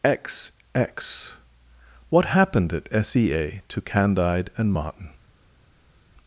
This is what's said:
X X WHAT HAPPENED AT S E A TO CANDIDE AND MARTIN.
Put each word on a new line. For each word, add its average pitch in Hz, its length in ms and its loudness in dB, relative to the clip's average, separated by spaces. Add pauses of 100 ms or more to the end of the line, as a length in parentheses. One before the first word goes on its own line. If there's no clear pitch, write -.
X - 480 -4 (220)
X - 640 -6 (720)
WHAT 175 160 4
HAPPENED 123 480 2
AT 78 180 -6
S 107 240 0
E 104 200 4
A 80 320 -4
TO - 140 -6
CANDIDE 92 760 2
AND 110 160 2
MARTIN. 78 380 -4 (1160)